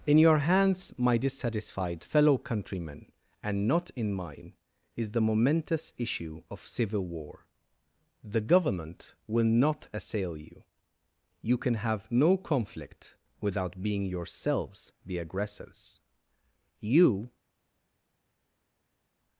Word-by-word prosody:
In 145 +1 +7
your 160 -1 +8
hands, 185 +4 +2
my 125 -1 +3
dissatisfied 110 -10 -3
fellow 150 -3 +5
countrymen, 90 -9 -6 0.3
and 100 0 -1
not 170 +7 +1
in 110 -5 -2
mine, 90 -7 -8 0.4
is 115 -3 -3
the 115 - +1
momentous 145 +9 +1
issue 85 -10 -4
of - - -11
civil 105 -5 -1
war. 80 -4 -10 0.8
The 110 +2 -1
Government 100 - +1
will 115 +1 +2
not 130 +7 +2
assail 100 -5 -2
you. 75 - -16 0.8
You 125 +2 +2
can 120 0 0
have 110 -1 -2
no 145 +10 +5
conflict 115 - -5 0.3
without 95 -2 -3
being 105 -1 -1
yourselves 90 -2 -3
the 90 -1 -4
aggressors. 100 +5 -7 0.8
You 120 - +4
110 Hz, 110 wpm, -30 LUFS, 95-135 Hz, 0.8 s, your